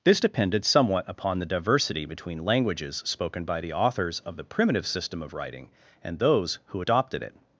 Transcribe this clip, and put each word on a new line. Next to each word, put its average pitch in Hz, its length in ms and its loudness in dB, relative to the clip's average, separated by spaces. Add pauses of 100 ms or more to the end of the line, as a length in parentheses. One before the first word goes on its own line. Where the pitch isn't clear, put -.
This 190 160 6
depended 104 460 2
somewhat 101 460 4
upon 95 300 -2
the 85 60 -2
diversity 87 600 0
between 80 400 -8
languages 92 580 0
spoken 85 400 -4
by 82 160 -2
the 82 140 -6
authors 92 480 0
of 85 160 -12
the 80 80 -10
primitive 156 420 0
system 85 380 -6
of 69 100 -12
writing 65 360 -10 (340)
and 82 160 -8
those 117 460 2
who - 160 -8
adopted 117 420 0
it. 55 120 -12 (260)